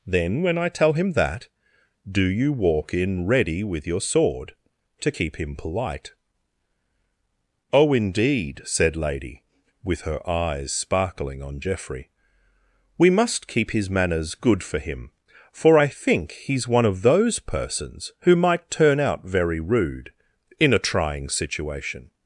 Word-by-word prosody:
Then, 90 Hz, -, -1 dB
when 175 Hz, -2 st, +1 dB
I 175 Hz, +1 st, 0 dB
tell 155 Hz, -2 st, +3 dB
him 180 Hz, +4 st, -1 dB
that, -, -, -1 dB, 0.6 s
do 95 Hz, -1 st, +1 dB
you 115 Hz, +11 st, +1 dB
walk 90 Hz, -, 0 dB
in 90 Hz, 0 st, -2 dB
ready 100 Hz, -7 st, +1 dB
with 85 Hz, -8 st, -6 dB
your -, -, -3 dB
sword 65 Hz, -, 0 dB, 0.5 s
to -, -, 0 dB
keep 80 Hz, +2 st, -5 dB
him 75 Hz, -4 st, -7 dB
polite. -, -, -7 dB, 1.6 s
Oh, 145 Hz, 0 st, +6 dB
indeed," 105 Hz, -, 0 dB
said 80 Hz, 0 st, +1 dB
lady, 70 Hz, -5 st, -6 dB, 0.4 s
with -, -, -4 dB
her -, -, -7 dB
eyes 85 Hz, -6 st, -3 dB
sparkling 85 Hz, -8 st, -2 dB
on 70 Hz, 0 st, -11 dB
Geoffrey, 65 Hz, -1 st, -7 dB, 0.9 s
"we 170 Hz, +3 st, +8 dB
must 230 Hz, +5 st, +2 dB
keep 115 Hz, -2 st, -1 dB
his 105 Hz, -4 st, -2 dB
manners 85 Hz, -4 st, -1 dB
good -, -, +2 dB
for -, -, -5 dB
him. 60 Hz, +3 st, -10 dB, 0.4 s
For 160 Hz, -1 st, +7 dB
I 145 Hz, -1 st, +6 dB
think 135 Hz, -, -1 dB
he's 130 Hz, -3 st, -4 dB
one 120 Hz, -1 st, +4 dB
of 95 Hz, -2 st, -2 dB
those 215 Hz, +3 st, +4 dB
persons 475 Hz, -, -7 dB
who 180 Hz, 0 st, +7 dB
might 175 Hz, -1 st, +1 dB
turn 150 Hz, -3 st, +4 dB
out 140 Hz, -, -1 dB
very 85 Hz, -3 st, -1 dB
rude 80 Hz, -, -2 dB, 0.5 s
in -, -, +6 dB
a -, -, +5 dB
trying 70 Hz, -2 st, -2 dB
situation." 70 Hz, -4 st, -5 dB
95 Hz, 145 wpm, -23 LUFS, -, 1.6 s, we